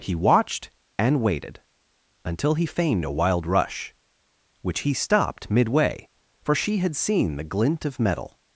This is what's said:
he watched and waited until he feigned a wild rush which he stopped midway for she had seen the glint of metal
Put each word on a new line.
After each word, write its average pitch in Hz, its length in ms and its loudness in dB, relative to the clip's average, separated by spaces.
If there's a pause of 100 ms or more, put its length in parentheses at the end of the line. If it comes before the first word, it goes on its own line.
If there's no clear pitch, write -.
he 90 140 -2
watched 123 560 2 (260)
and 127 240 2
waited 90 380 -2 (640)
until 113 300 0
he 165 100 0
feigned 143 400 0
a 71 60 -4
wild 85 340 2
rush - 480 -2 (680)
which 90 200 -2
he 143 120 0
stopped - 560 0
midway 120 600 2 (340)
for 147 120 2
she 208 220 -2
had 175 180 0
seen 135 400 0
the 73 80 -6
glint 110 420 0
of 143 140 -6
metal 90 380 0 (180)